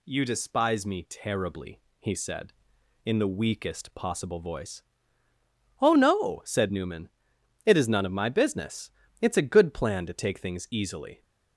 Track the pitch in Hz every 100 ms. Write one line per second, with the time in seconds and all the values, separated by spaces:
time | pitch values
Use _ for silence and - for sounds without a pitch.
0 | - 135 123 110 - 123 117 110 101 92
1 | - - 107 101 90 78 69 - _ _
2 | 110 90 - 80 87 _ _ _ _ _
3 | 120 113 101 95 113 107 87 - - -
4 | 92 87 92 87 85 78 - - _ _
5 | _ _ _ _ _ _ _ _ 285 320
6 | 262 403 95 80 - - 104 98 92 82
7 | 85 _ _ _ _ _ - 180 117 107
8 | 95 95 110 135 294 - 76 - - _
9 | _ _ 226 - 139 214 170 - 117 95
10 | 85 - 104 92 95 87 - 113 95 85
11 | - 90 _ _ _